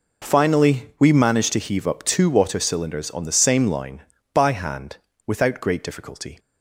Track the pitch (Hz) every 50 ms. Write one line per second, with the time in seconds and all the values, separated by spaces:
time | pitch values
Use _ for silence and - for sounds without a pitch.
0 | _ _ _ _ - - - 143 147 156 156 147 147 147 139 127 - - _ _
1 | 139 151 151 139 123 117 113 113 107 - - 110 - - 101 95 - 87 - -
2 | - - - - 180 175 139 107 92 - - 95 - - 92 85 85 80 78 76
3 | 76 - - 87 85 80 - - - 135 127 131 131 104 80 69 65 67 67 73
4 | - _ _ _ _ _ _ 151 139 139 131 95 92 76 67 67 67 71 - _
5 | _ _ _ _ _ - 107 - 131 127 123 - - 101 90 - - - - -
6 | - - - - - - 76 _ _ _ _ _